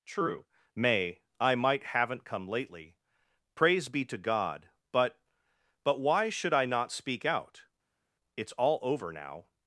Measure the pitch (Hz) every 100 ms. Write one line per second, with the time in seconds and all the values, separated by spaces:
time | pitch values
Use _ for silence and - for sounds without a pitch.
0 | - - 175 69 - _ _ - 123 107
1 | 90 - _ _ 127 123 131 139 - 123
2 | 120 127 - 107 92 113 135 87 80 _
3 | _ _ _ _ _ - 165 185 135 139
4 | 127 113 101 110 90 73 - _ _ 127
5 | 123 _ _ _ _ _ _ _ 147 135
6 | 139 175 220 - 175 151 127 123 120 -
7 | - 123 147 143 - - - _ _ _
8 | _ _ _ - 110 - 127 151 127 143
9 | 87 78 71 76 - _